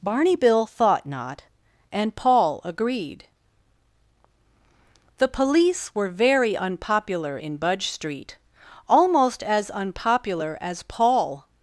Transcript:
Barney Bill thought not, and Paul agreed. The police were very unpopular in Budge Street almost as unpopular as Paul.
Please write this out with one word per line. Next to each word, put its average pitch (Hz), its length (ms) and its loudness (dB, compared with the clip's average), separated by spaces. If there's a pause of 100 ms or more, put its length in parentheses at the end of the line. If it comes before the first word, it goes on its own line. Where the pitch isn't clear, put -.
Barney 269 320 2
Bill 226 300 4
thought 208 400 0
not, 135 380 -10 (480)
and 214 240 -4
Paul 226 480 2
agreed. 202 640 -6 (1900)
The 262 100 2
police 302 680 0
were 202 160 -2
very 233 480 2
unpopular 185 800 -4
in 151 220 -8
Budge 180 340 -2
Street - 460 -10 (520)
almost 294 540 4
as 208 280 -2
unpopular 196 920 -2
as 180 240 -8
Paul. 208 640 0 (160)